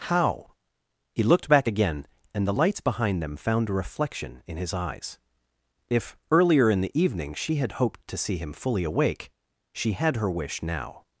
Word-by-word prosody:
How?" 175 -1 +1 0.7
He - - 0
looked 170 +2 +4
back 145 -5 +6
again 100 -10 0 0.3
and 100 -2 -1
the 100 +7 0
lights 170 +8 +2
behind 100 -7 0
them 75 -1 -6
found 110 +7 0
a - - -1
reflection 95 - -4
in 80 -2 -9
his 90 -1 -4
eyes. 90 -3 -6 0.7
If, 120 -1 -1
earlier 160 -7 +7
in 100 -4 +3
the 95 - -2
evening 140 - 0
she 160 - -2
had 135 -8 -3
hoped 125 -3 -1
to - - -7
see - - -1
him 80 -3 -7
fully 105 - -2
awake, 80 - 0 0.4
she 110 - -1
had 160 +4 +1
her 105 -3 0
wish 85 -1 -4
now. 80 -1 -6
105 Hz, 180 wpm, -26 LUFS, 85-140 Hz, 0.7 s, earlier